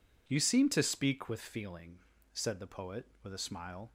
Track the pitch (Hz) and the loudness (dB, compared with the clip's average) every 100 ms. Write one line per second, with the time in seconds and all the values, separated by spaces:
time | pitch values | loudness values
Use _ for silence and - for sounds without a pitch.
0 | _ - _ 139 - 247 285 185 - - | _ -20 _ 2 6 6 6 6 2 2
1 | 135 135 - 110 - 113 101 85 85 87 | 0 0 -4 -6 -6 -8 -8 -10 -14 -20
2 | - _ _ - 120 92 95 - 92 98 | -20 _ _ -2 -2 -2 -8 -8 -6 -8
3 | - - 101 95 - 95 87 90 113 | -10 -16 -12 -8 -6 -6 -8 -10 -12